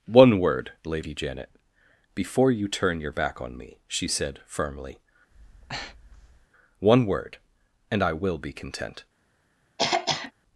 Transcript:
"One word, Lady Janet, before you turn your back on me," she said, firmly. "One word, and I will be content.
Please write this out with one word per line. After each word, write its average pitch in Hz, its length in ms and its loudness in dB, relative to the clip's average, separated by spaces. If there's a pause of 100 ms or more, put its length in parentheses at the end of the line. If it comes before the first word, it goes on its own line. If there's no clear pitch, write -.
"One 117 340 8
word, 69 320 -2 (120)
Lady 78 300 -8
Janet, 65 380 -10 (640)
before 127 340 2
you 104 180 0
turn 87 340 -2
your 73 100 -6
back 73 280 -4
on 64 160 -10
me," 60 320 -16
she - 200 -6
said, 71 400 -4
firmly. 69 520 -8 (1800)
"One 113 260 6
word, 85 320 -6 (520)
and 104 120 0
I 85 120 0
will 85 260 -2
be 71 120 -10
content. - 520 -12 (1500)